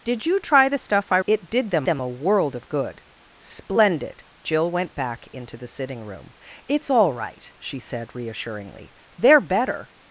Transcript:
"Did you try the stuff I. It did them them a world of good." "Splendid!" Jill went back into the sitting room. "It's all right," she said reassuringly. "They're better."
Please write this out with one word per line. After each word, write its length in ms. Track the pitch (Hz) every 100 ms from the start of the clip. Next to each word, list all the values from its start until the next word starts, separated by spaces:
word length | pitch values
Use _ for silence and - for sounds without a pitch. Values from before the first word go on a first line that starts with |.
"Did 220 | - 233
you 140 | 320 381
try 280 | - 285 269
the 120 | 269
stuff 320 | - 202 -
I. 80 | 185 190
It 200 | 214 -
did 220 | 240 226
them 180 | 170
them 180 | 135 147
a 80 | 127
world 480 | 123 156 208 151 123
of 120 | -
good." 340 | 147 113 85 - - - -
"Splendid!" 840 | - - - 202 208 156 113 - - _
Jill 260 | - 156 170
went 240 | 175 175
back 320 | - 127 117 -
into 260 | 127 123 117
the 80 | 120
sitting 380 | - 131 123
room. 320 | 107 90 - - - - -
"It's 240 | 294 -
all 220 | 254 180
right," 380 | 123 104 - - -
she 220 | - 135
said 340 | - 120 117
reassuringly. 800 | 123 117 110 120 107 98 - 87 - - -
"They're 240 | 226 302
better." 500 | 156 185 247 107 - - -